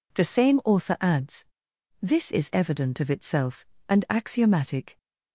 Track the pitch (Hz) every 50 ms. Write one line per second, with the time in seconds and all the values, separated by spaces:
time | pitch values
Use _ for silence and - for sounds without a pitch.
0 | _ _ _ - 175 - - 247 247 269 277 269 - 220 208 185 - - 175 -
1 | - 180 165 135 135 - - - - _ _ _ _ _ _ _ _ _ _ _
2 | - 180 302 330 - - - - 151 - - 185 180 - 151 143 139 127 127 -
3 | 151 131 143 - - - - 143 131 127 - - - _ - - _ - 202 202
4 | 190 - 214 226 - - - 247 233 214 196 156 139 - - 131 - - - _
5 | _ _ _ _ _ _